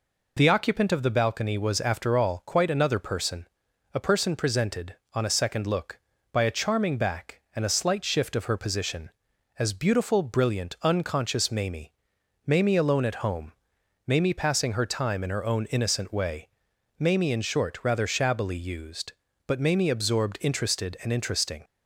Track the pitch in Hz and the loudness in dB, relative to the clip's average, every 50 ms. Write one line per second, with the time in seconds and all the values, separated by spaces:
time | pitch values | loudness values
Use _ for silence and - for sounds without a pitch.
0 | _ _ _ _ _ _ _ 127 139 160 185 214 - - 208 - 214 190 180 147 | _ _ _ _ _ _ _ 4 6 6 6 4 2 0 2 2 2 2 2 2
1 | 123 131 107 120 117 113 - - 113 107 104 101 101 107 104 - - 120 110 - | 2 2 2 4 2 2 0 0 -2 -2 0 0 0 0 0 0 0 0 0 0
2 | - 120 117 123 117 95 90 90 _ - - 175 180 170 151 139 147 143 123 98 | 0 2 2 4 2 2 0 -4 _ 0 2 2 2 2 2 2 2 2 2 -2
3 | - - 101 87 - - 92 85 85 _ _ _ _ _ _ _ _ _ - 135 | -2 -4 -4 -4 -4 -4 -6 -6 -12 _ _ _ _ _ _ _ _ _ -6 -2
4 | - - 202 196 - 190 165 - - 139 117 127 113 104 - 92 87 87 - _ | 2 2 2 2 2 -2 0 0 0 0 2 0 0 0 -4 -8 -10 -10 -14 _
5 | _ _ - 117 110 104 - - 123 110 - 110 101 101 104 90 - - - _ | _ _ -4 -2 0 0 0 0 0 0 0 -2 0 0 -2 -2 -2 -8 -18 _
6 | _ _ _ _ _ _ - 120 117 113 - - - 208 220 226 214 180 143 117 | _ _ _ _ _ _ 0 2 2 2 0 0 -2 0 0 2 0 0 0 0
7 | 110 98 85 90 - - - _ _ _ _ 113 110 101 - - - 175 196 208 | 0 -2 -2 -4 -12 -18 -20 _ _ _ _ -4 -2 0 0 0 2 0 0 0
8 | - - - 156 131 - - 120 - - 113 - - 104 95 101 92 - - 85 | -2 -2 0 0 0 0 -2 -4 -2 -2 -4 -2 -2 -4 -2 -2 -4 -4 -6 -8
9 | 78 - _ _ _ _ _ _ _ _ _ - 117 110 98 95 151 190 233 247 | -12 -14 _ _ _ _ _ _ _ _ _ -4 -2 -2 -2 0 0 2 2 2
10 | - - 226 202 165 120 - 131 127 123 107 95 90 85 - _ - 156 170 180 | 2 2 2 0 0 2 2 2 2 2 2 -2 -4 -6 -8 _ 0 2 2 2
11 | 160 - - 139 123 - - 120 - - 113 107 98 92 85 80 78 - _ _ | 0 0 -2 -2 -2 0 -2 -2 -2 0 0 -2 -2 -2 -4 -8 -12 -14 _ _
12 | _ _ _ _ _ _ _ _ _ - 147 175 196 202 196 175 156 147 143 139 | _ _ _ _ _ _ _ _ _ 2 2 4 4 4 4 4 4 4 2 2
13 | 127 113 104 - - 107 90 82 78 80 _ _ _ _ _ _ _ _ _ _ | 2 0 -2 -2 -2 -2 -2 -2 -8 -12 _ _ _ _ _ _ _ _ _ _
14 | _ - 127 151 175 185 175 - - 151 139 - - 127 101 117 120 - - - | _ 2 2 2 4 2 0 0 0 0 0 0 -2 -2 0 -2 -2 -2 -2 -2
15 | 135 117 104 95 95 92 95 104 90 113 113 110 110 - - 123 117 101 - - | -2 0 0 -2 -2 -2 -2 -2 0 0 0 0 0 0 0 0 2 0 0 -2
16 | 98 - - 104 95 85 78 78 - _ _ _ _ _ _ _ _ _ _ _ | -4 -4 -2 -2 -2 -2 -4 -6 -12 _ _ _ _ _ _ _ _ _ _ _
17 | 151 165 185 190 180 151 120 113 107 - - 147 113 85 - - - 123 120 110 | 0 2 2 2 2 0 0 0 -2 -2 0 0 0 -2 -4 -4 -2 0 0 2
18 | 110 - - - 135 127 127 110 104 95 90 85 85 90 90 80 80 78 78 - | 0 -2 0 0 2 2 2 0 -2 -2 -2 -4 -4 -6 -6 -6 -8 -12 -10 -10
19 | - - _ _ _ _ _ _ _ - 135 127 139 156 175 190 190 160 123 113 | -12 -12 _ _ _ _ _ _ _ -4 -2 0 2 2 2 2 2 2 0 0
20 | 107 104 117 113 107 104 104 - - 143 139 - 120 104 - - 98 92 90 - | 0 2 2 2 2 0 -2 -2 -2 -2 0 0 0 -2 -2 -2 -2 -6 -8 -6
21 | - 117 117 120 - - 95 - - - 80 76 - _ _ _ _ | -4 -2 -2 -2 -2 -2 -2 -2 -2 -4 -6 -12 -12 _ _ _ _